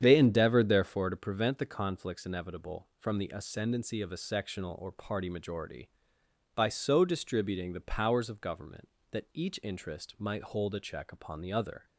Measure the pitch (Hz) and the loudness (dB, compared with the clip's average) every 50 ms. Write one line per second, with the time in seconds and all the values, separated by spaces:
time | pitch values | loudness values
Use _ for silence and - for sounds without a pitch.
0 | - 123 139 156 139 120 101 117 110 117 117 123 113 101 107 98 92 - - 101 | 10 10 10 10 10 8 8 6 4 6 6 6 6 8 6 4 4 2 -2 -2
1 | 92 92 95 - - 107 98 98 113 123 139 - 143 - - - 101 98 92 - | -2 -2 -2 -4 -6 -6 -2 0 0 -2 0 -2 -6 -8 -4 -4 -2 -2 -4 -4
2 | - 92 87 - - 92 90 87 85 90 85 85 85 85 85 85 - _ _ _ | -6 -8 -8 -6 -6 -6 -6 -6 -6 -8 -12 -10 -10 -10 -10 -10 -12 _ _ _
3 | - 113 107 101 98 - - 104 - - - 107 107 117 120 120 117 - - 107 | -4 -4 -2 -2 -4 -4 -6 -10 -10 -8 -6 -4 -2 -2 -2 -2 -4 -4 -6 -6
4 | 101 85 90 87 - - 110 101 98 - - 101 92 90 85 - 90 95 - - | -6 -6 -8 -10 -6 -4 -4 -4 -4 -4 -8 -6 -6 -6 -8 -8 -10 -12 -12 -12
5 | - - 107 98 92 90 87 85 - - 85 82 80 - - 64 - _ _ _ | -8 -4 -4 -2 -2 -4 -6 -8 -8 -8 -8 -8 -8 -10 -12 -16 -16 _ _ _
6 | _ _ _ _ _ _ _ _ _ _ _ - 110 107 - - - - 139 165 | _ _ _ _ _ _ _ _ _ _ _ 0 0 0 0 -2 2 4 6 6
7 | 185 180 170 151 - - 127 110 101 98 98 90 90 90 87 85 - - - - | 6 4 2 -4 -4 0 0 0 0 0 -2 -2 -4 -6 -6 -8 -4 -4 -2 0
8 | 110 113 120 123 117 113 110 - - 92 82 - 78 78 - - - _ _ _ | 2 2 2 2 0 -2 -8 -6 -6 -6 -6 -6 -10 -16 -16 -18 -20 _ _ _
9 | _ _ - 110 - _ _ 156 156 95 - - - 107 92 87 - 82 76 76 | _ _ -8 -8 -8 _ _ -6 -6 -6 -6 -6 -6 -6 -6 -6 -6 -8 -8 -8
10 | - - - - 101 101 104 107 - - - 107 104 101 98 101 - - - 76 | -10 -16 -12 -8 -6 -4 -4 -6 -8 -4 -2 -2 -2 0 -2 -6 -8 -6 -8 -8
11 | 71 - - - - - 80 76 87 92 98 113 104 - - - _ _ _ | -10 -10 -16 -16 -12 -10 -8 -8 -6 -2 -2 -2 -2 -2 -10 -14 _ _ _